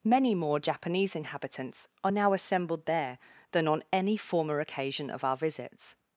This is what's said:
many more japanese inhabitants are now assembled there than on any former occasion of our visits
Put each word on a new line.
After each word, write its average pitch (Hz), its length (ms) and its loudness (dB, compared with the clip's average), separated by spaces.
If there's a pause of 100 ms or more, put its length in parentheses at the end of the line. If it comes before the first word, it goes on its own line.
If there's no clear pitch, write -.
many 247 300 4
more 151 260 2
japanese 175 560 0
inhabitants - 720 -8 (160)
are 196 80 2
now 202 220 4
assembled 180 540 0
there 147 320 -2 (340)
than 165 160 4
on 151 240 2
any 190 240 2
former 156 460 0
occasion 139 500 -4
of - 140 -6
our 131 120 2
visits 143 600 -6 (200)